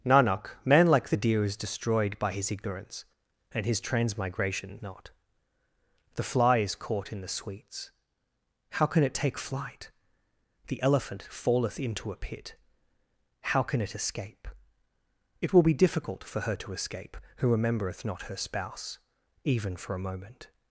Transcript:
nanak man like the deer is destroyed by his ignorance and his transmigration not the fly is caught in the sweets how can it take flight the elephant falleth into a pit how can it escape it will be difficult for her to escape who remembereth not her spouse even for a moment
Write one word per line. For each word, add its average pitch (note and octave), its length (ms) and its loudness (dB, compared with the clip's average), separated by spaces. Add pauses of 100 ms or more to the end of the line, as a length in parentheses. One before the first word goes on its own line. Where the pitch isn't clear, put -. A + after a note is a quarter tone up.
nanak B2 440 6 (180)
man D3+ 220 8
like C#3+ 220 4
the A#2+ 80 2
deer A2 260 2
is G2+ 120 0
destroyed G#2+ 600 -2
by G2+ 140 -2
his G2 200 -4
ignorance G2 540 -8 (460)
and G#2 160 -2
his A#2 120 2
transmigration G2 1040 -2
not - 280 -12 (1040)
the - 80 -4
fly B2 340 4
is G#2 180 0
caught - 360 -6
in G2+ 100 -8
the F#2 60 -10
sweets - 600 -12 (880)
how D3+ 100 4
can D#3+ 160 4
it C3 120 0
take - 240 -2
flight - 520 -10 (800)
the - 140 -4
elephant C3 420 2
falleth A#2+ 540 0
into A2+ 320 -4
a F2+ 60 -8
pit - 400 -10 (840)
how - 200 0
can B2 200 0
it G2+ 140 -6
escape - 500 -8 (960)
it E3+ 100 -4
will F3 120 10
be D#3+ 100 6
difficult C3+ 500 2
for - 180 -6
her G#2+ 160 -2
to - 140 -10
escape - 440 -10 (220)
who B2 140 4
remembereth A2 540 0
not F#2+ 180 -6
her G2 120 -8
spouse - 640 -8 (440)
even G#2 320 0
for - 200 -6
a F#2 100 -6
moment F#2 460 -10 (180)